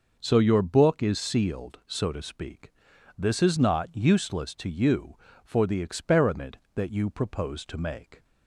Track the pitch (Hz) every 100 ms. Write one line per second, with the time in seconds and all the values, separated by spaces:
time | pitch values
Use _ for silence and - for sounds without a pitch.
0 | _ _ - 117 110 110 90 135 151 -
1 | 107 101 - 123 98 65 62 - _ -
2 | 90 71 - - 73 - - _ _ _
3 | _ - 98 113 180 160 120 82 85 -
4 | 123 202 - 90 76 - 95 80 131 104
5 | - - - - _ 120 104 98 85 -
6 | - 165 127 71 67 - _ - 95 104
7 | 104 - 127 - 76 73 - - 82 110
8 | - - _ _